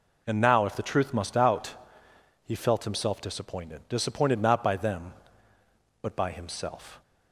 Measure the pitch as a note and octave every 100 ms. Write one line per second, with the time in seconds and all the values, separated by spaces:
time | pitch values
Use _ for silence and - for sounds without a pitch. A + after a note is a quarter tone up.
0 | _ _ - G#2+ A#2+ A#2+ G2+ - - C#3
1 | C3+ A#2 G2 A#2+ B2 G2+ - - - -
2 | - - _ _ - A2+ - A2 A2+ G2+
3 | A2 G2 F#2+ - G2 F#2 E2 D#2 - A#2+
4 | - - C#3+ A2+ A2 A#2 A2 G2 G#2+ F#2
5 | F2 - - _ _ _ _ _ _ _
6 | G#2+ - F#2 E2 E2+ - F2 - - -
7 | _ _ _